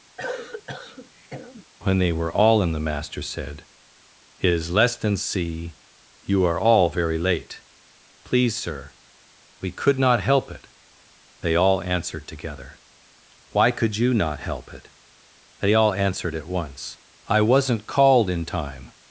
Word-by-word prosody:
When 95 -2 +2
they 90 -2 +2
were 85 0 -3
all 110 +2 +5
in 85 -3 0
the 80 - -4
Master 75 -1 -5
said, 75 +2 -8 0.7
it 90 - +2
is 85 -1 -2
less 115 +6 +4
than 105 -2 -1
c 85 -3 -4 0.5
You 100 -2 +1
are 85 -1 +1
all 110 -7 +5
very 80 0 -1
late'" 90 0 -2 0.6
Please, 125 -3 +1
sir, 75 - -7 0.7
we 95 -2 -5
could 140 +8 +1
not 125 -3 +4
help 135 +7 +1
it," - - -16 0.7
they 80 -1 0
all 95 +1 +3
answered 90 -1 -4
together." - - -12 0.7
Why - - +4
could 110 -2 -2
you 125 +2 +2
not 80 - 0
help - - -8
it?" - - -17 0.7
They 100 +2 +3
all 110 -1 +5
answered 95 -4 -2
at 80 -1 -7
once," 80 -7 -6 0.3
I 110 +1 +3
wasn't 120 -2 +2
called 130 -7 +5
in 85 -2 -3
time." 70 -8 -7
90 Hz, 140 wpm, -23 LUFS, 80-110 Hz, 0.7 s, all